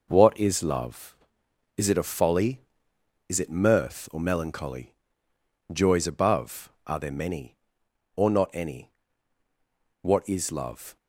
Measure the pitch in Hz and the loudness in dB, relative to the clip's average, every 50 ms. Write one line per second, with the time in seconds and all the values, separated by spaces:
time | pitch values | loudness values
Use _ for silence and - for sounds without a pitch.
0 | _ _ - 92 107 107 - - 104 101 92 - - 80 69 64 60 62 58 - | _ _ 6 8 8 8 6 2 -2 -2 -2 -2 -4 -4 -4 -4 -6 -10 -14 -18
1 | - - _ _ _ _ _ _ _ _ _ _ _ _ _ - 104 98 98 85 | -20 -20 _ _ _ _ _ _ _ _ _ _ _ _ _ -2 0 2 2 0
2 | 80 - - - 90 82 85 90 101 120 131 - _ _ _ _ _ _ _ _ | 0 -4 0 0 2 2 4 2 0 0 -2 -6 _ _ _ _ _ _ _ _
3 | _ _ _ _ _ _ 92 - - - 78 90 98 110 113 92 65 60 - - | _ _ _ _ _ _ -6 -6 -4 -4 -2 2 4 4 4 4 2 -4 -10 -14
4 | - - - 80 82 90 92 85 80 80 78 - 78 71 64 64 62 - _ _ | -16 -12 -8 -4 -2 -2 -2 -2 -4 -6 -8 -8 -10 -8 -8 -10 -14 -16 _ _
5 | _ _ _ _ _ _ _ _ _ _ _ _ _ - 82 78 98 95 90 87 | _ _ _ _ _ _ _ _ _ _ _ _ _ -12 -2 2 4 4 4 2
6 | 80 85 73 - 92 104 104 71 60 - - - - - _ _ _ - 78 76 | 0 -4 -2 0 2 2 2 0 -2 -8 -16 -18 -18 -20 _ _ _ -8 -6 -6
7 | 73 73 69 71 80 90 90 76 64 60 _ _ _ _ _ _ _ _ _ _ | -6 -8 -6 -6 -6 -6 -6 -8 -10 -16 _ _ _ _ _ _ _ _ _ _
8 | _ _ _ - 101 107 104 101 95 - - 85 85 78 67 62 - _ _ _ | _ _ _ 0 2 2 4 2 0 0 -4 -8 -8 -8 -10 -12 -18 _ _ _
9 | _ _ _ _ _ _ _ _ _ _ _ _ _ _ _ _ _ _ _ _ | _ _ _ _ _ _ _ _ _ _ _ _ _ _ _ _ _ _ _ _
10 | - 90 98 95 - - 98 90 80 - 82 73 64 60 62 - - - - _ | 2 2 2 2 2 -2 -4 -4 -4 -6 -6 -6 -8 -8 -10 -14 -20 -20 -20 _
11 | _ | _